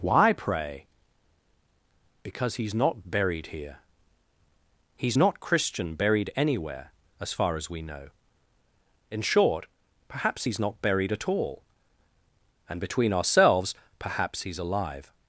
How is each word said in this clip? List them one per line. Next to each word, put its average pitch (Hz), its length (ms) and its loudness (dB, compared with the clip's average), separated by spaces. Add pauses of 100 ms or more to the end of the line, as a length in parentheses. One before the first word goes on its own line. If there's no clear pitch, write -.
'Why, 143 320 6
pray?' 76 540 -4 (1400)
'Because - 320 -4
he's 107 180 -4
not 117 380 0
buried 90 360 0
here. 73 340 -10 (1160)
He's 120 200 0
not 175 260 4
Christian 90 540 -2
buried 104 420 2
anywhere, 87 560 -2 (260)
as - 140 -8
far 87 240 0
as 78 140 -8
we 82 100 -6
know. 73 280 -12 (1000)
In 107 120 -4
short, 101 440 2 (400)
perhaps - 380 -4
he's 113 160 -2
not 104 220 -2
buried 98 320 2
at - 160 -4
all; 123 340 -4 (1040)
and 87 120 -6
between 107 320 0
ourselves, 92 600 4 (260)
perhaps - 420 -4
he's 87 160 -8
alive.' 87 540 -4 (160)